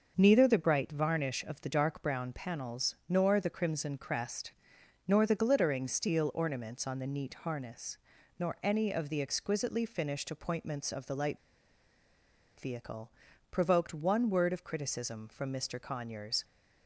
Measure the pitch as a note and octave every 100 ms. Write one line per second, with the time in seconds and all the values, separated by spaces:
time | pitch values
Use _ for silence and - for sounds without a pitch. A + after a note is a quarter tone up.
0 | _ F3 G3 A3 C4 G3+ D#3+ C#3+ D3 D3
1 | D#3 D#3+ C3+ - - C3+ D3+ D3+ D3+ -
2 | D3+ C3 B2+ - F#3 D#3+ B2+ A#2+ - -
3 | - F#3 F#3+ G3+ F3 - E3+ D#3 D3 C#3
4 | - C3 A#2+ - - _ _ - _ _
5 | - G3+ G#3+ G#3+ A3+ A3+ E3 C3+ C3 -
6 | - E3 D3+ - E3 C3 A2 - C3+ C3
7 | C3 C#3+ C3+ - E3+ D3+ B2 A#2+ - -
8 | _ - _ _ F3 - G3+ G#3+ G#3+ -
9 | D3 D3 C3+ - - G3+ B3 A3+ A3+ -
10 | D3 C#3+ - D3+ - E3 - D3 - -
11 | - C#3 D3 - _ _ _ _ _ _
12 | _ _ _ _ _ _ C3+ A#2+ - A2+
13 | A2+ _ - _ _ - E3+ F3 E3+ D#3
14 | E3 A3 A#3+ F#3 F3 F3 - D#3 C#3 -
15 | A#2+ A2 A2 - C3+ C3 - C3+ - B2+
16 | A#2 A2 G#2 - - _ _ _